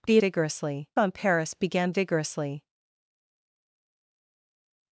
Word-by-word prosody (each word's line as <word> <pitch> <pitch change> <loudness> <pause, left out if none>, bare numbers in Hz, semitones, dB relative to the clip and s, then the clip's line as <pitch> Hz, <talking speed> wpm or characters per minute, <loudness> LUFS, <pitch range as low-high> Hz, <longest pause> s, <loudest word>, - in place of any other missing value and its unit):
The 220 0 +7
vigorously 155 -7 0
on 205 -5 +4
Paris 170 -5 +1
began 180 -1 0
vigorously. 155 -5 -2
170 Hz, 75 wpm, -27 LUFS, 150-190 Hz, -, The